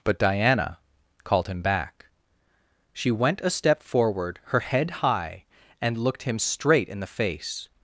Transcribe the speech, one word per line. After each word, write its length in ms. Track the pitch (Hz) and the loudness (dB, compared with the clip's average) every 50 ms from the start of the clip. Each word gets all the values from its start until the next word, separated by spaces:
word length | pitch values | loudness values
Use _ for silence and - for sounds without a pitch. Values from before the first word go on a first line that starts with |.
| _ | _
But 140 | 104 101 | -2 0
Diana 600 | - 107 98 98 101 107 123 135 104 80 - 82 _ _ _ _ _ _ _ _ _ _ | 2 2 2 2 2 2 2 2 2 0 -4 -8 _ _ _ _ _ _ _ _ _ _
called 240 | - 104 92 87 | 2 2 2 2
him 140 | - 92 90 | 0 -6 -2
back. 460 | 85 98 98 90 71 - _ _ - _ _ _ _ _ _ _ _ _ _ _ _ _ _ _ _ _ | 0 0 0 0 -2 -8 _ _ -20 _ _ _ _ _ _ _ _ _ _ _ _ _ _ _ _ _
She 200 | _ - - 127 | _ -4 -2 -2
went 280 | 113 107 123 139 185 - | 0 2 2 0 0 0
a 100 | - 180 | -2 -4
step 320 | - - - 156 - - - | -4 2 2 2 2 2 -2
forward, 560 | - - 123 117 110 98 95 87 87 87 - _ | 0 2 2 4 4 2 -2 -4 -6 -6 -10 _
her 160 | - - 123 | 0 0 0
head 280 | - - - 131 160 175 170 - - | 0 2 0 0 0 -2 -4 -2 0
high, 380 | 135 117 95 85 80 87 95 _ _ _ _ _ _ _ _ | 0 0 0 -4 -8 -10 -14 _ _ _ _ _ _ _ _
and 160 | 120 120 117 | -4 -2 -2
looked 280 | 113 113 127 - - - | 0 0 -2 -2 -2 -6
him 160 | 131 113 110 | -4 -4 -2
straight 500 | - - - - - 139 160 135 98 | -2 -4 -4 -2 2 4 4 4 2
in 140 | - 104 101 | -2 -6 -8
the 120 | 98 - - | -8 -8 -4
face. 540 | - 113 95 78 76 - - - - - _ _ _ | -2 -2 -2 -2 -6 -10 -12 -12 -12 -14 _ _ _